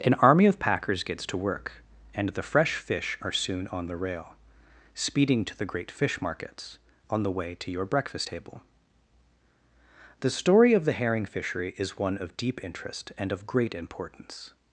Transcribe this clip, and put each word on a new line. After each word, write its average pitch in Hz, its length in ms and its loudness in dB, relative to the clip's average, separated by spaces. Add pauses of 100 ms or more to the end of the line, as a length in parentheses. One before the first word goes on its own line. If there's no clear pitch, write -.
An 127 120 6
army 156 320 8
of 196 100 4
packers 95 460 0
gets - 240 -8
to - 100 -6
work; - 460 -6 (300)
and 101 160 -2
the 95 120 -4
fresh - 340 2
fish - 460 -4
are 92 100 -6
soon 92 360 -4
on 90 180 -6
the 87 100 -6
rail, 87 400 -6 (600)
speeding 131 500 2
to - 100 -12
the 104 100 -6
great 90 260 -8
fish - 280 -2
markets, - 600 -8 (300)
on 110 120 0
the 101 80 0
way 87 260 -4
to - 140 -10
your 90 160 -4
breakfast 131 440 -2
table. - 360 -12 (1600)
The 131 100 2
story 226 420 6
of 175 120 4
the 117 80 2
Herring 113 340 0
fishery 90 500 -6
is 98 220 -4
one 98 200 0
of 90 180 -8
deep 123 260 -4
interest, - 560 -10
and 98 140 -2
of 98 140 -6
great 120 280 0
importance. - 800 -12 (200)